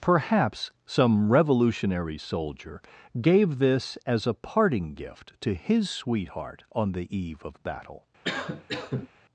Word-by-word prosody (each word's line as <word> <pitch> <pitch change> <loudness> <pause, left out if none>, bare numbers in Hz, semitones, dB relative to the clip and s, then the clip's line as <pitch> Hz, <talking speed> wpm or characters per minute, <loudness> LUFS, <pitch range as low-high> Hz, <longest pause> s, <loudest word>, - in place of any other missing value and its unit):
Perhaps 180 +4 +2
some 110 -6 +4
Revolutionary 115 - +3
soldier 75 -2 -7 0.4
gave 170 - +5
this 130 -2 +2
as 115 -4 0
a 120 - +1
parting 110 - 0
gift - - -15
to - - -1
his 215 - +1
sweetheart 110 -9 -5
on 105 -4 -1
the 90 -1 -6
eve 85 -6 -7
of - - -13
battle. - - -10
115 Hz, 115 wpm, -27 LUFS, -, 0.4 s, gave